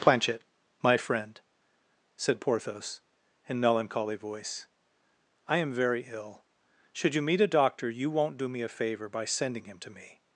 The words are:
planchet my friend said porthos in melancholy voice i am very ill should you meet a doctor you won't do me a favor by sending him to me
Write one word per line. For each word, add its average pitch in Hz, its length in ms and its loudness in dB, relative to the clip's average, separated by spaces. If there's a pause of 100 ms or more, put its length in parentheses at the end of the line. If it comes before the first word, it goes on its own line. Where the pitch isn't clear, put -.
planchet 120 400 4 (400)
my 123 160 6
friend 110 420 -4 (760)
said 120 240 0
porthos 107 600 -2 (460)
in 123 120 -4
melancholy 113 560 0
voice 107 500 -10 (800)
i 156 100 2
am 156 140 -2
very 120 380 0
ill 107 340 -12 (480)
should 151 220 0
you 151 80 2
meet 160 180 0
a 208 80 6
doctor 139 400 2
you 123 220 -2
won't 151 280 0
do 131 120 -4
me 127 140 -4
a 113 40 -4
favor 113 400 -4
by 110 180 -6
sending 117 400 -4
him 98 120 -16
to 98 140 -14
me - 320 -20 (120)